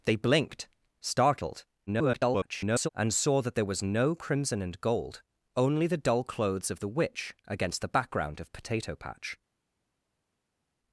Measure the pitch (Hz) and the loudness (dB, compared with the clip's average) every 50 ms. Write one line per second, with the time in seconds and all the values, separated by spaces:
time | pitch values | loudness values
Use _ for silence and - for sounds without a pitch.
0 | _ - 110 104 - 113 139 160 120 - - - - _ _ _ _ _ _ _ | _ 0 0 2 4 4 4 4 2 0 -8 -16 -16 _ _ _ _ _ _ _
1 | - - - - 123 147 139 - 95 78 - - - _ _ _ _ 98 101 113 | -8 -2 2 4 4 4 4 0 -4 -8 -8 -10 -20 _ _ _ _ -2 0 2
2 | 135 147 143 - 131 123 127 98 92 _ - - 98 101 113 123 - 160 _ - | 2 2 2 4 2 2 2 2 0 _ -6 -4 0 0 0 0 0 -2 _ 0
3 | 107 110 101 - - 151 139 139 120 123 - 113 107 95 95 - 101 98 101 113 | 0 0 2 2 2 4 2 2 2 0 0 0 0 0 0 -2 0 0 2 2
4 | 123 151 170 - - - 147 139 143 - 120 104 95 90 87 - - 113 117 101 | 2 2 0 -2 -2 -2 0 0 0 0 -2 -2 -2 -4 -6 -2 0 0 0 0
5 | 67 65 - - _ _ _ _ _ _ _ 127 127 135 147 151 165 170 175 156 | -2 -6 -12 -14 _ _ _ _ _ _ _ 2 2 2 2 2 2 0 0 0
6 | - 135 117 120 120 - - - 110 98 95 95 - - 98 - - 101 113 156 | 2 2 2 2 0 -2 -2 0 0 2 2 0 -2 -4 -6 -4 -6 -4 0 0
7 | 160 - _ - - - - _ _ - 101 98 101 87 - - - 92 - 135 | 0 0 _ -10 -12 -12 -14 _ _ -8 -4 -2 -2 -2 -2 -4 -6 0 0 -2
8 | 120 - - 98 78 76 76 - 85 _ - - - - 113 113 - - 76 _ | -2 0 -2 -2 -2 -2 -6 -10 -12 _ -14 -16 -6 -4 -4 -2 -2 -6 -10 _
9 | - 69 - _ - - - _ _ _ _ _ _ _ _ _ _ _ _ _ | -10 -14 -12 _ -12 -14 -14 _ _ _ _ _ _ _ _ _ _ _ _ _
10 | _ _ _ _ _ _ _ _ _ _ _ _ _ _ _ _ _ _ | _ _ _ _ _ _ _ _ _ _ _ _ _ _ _ _ _ _